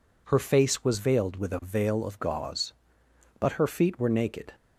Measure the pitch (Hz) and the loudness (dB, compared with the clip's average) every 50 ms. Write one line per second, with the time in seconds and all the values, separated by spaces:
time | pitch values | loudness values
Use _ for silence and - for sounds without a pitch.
0 | _ _ _ _ _ - 143 131 - - 147 139 139 131 - - - 131 117 101 | _ _ _ _ _ 2 2 2 4 4 4 4 4 4 0 0 0 0 0 0
1 | 104 131 131 120 98 92 92 95 101 90 95 87 87 92 98 107 104 107 107 110 | 0 2 2 2 2 0 -4 -4 -4 -4 -4 -6 -6 -4 -2 0 2 2 0 0
2 | 101 98 98 - - 85 78 78 76 - - - - - _ _ _ _ _ _ | -4 -6 -8 -4 -4 -4 -2 -2 -6 -8 -6 -8 -8 -8 _ _ _ _ _ _
3 | _ _ _ _ _ _ _ _ - - - - 156 135 - - 175 180 180 - | _ _ _ _ _ _ _ _ -2 -2 2 0 -2 -2 2 0 0 0 2 0
4 | 120 120 113 113 117 107 - - - - - _ _ _ _ | 0 2 2 2 0 -2 -6 -10 -16 -16 -20 _ _ _ _